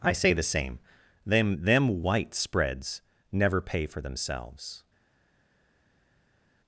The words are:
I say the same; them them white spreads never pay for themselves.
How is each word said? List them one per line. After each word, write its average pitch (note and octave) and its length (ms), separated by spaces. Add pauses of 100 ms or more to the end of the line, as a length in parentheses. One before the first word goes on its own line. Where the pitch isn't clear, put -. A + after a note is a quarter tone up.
I F#2 100
say F2+ 200
the E2 100
same; C2+ 360 (480)
them G2+ 360
them A2+ 400
white F#2 320
spreads - 680 (320)
never G2 280
pay E2 240
for D2+ 160
themselves. C2 840 (1800)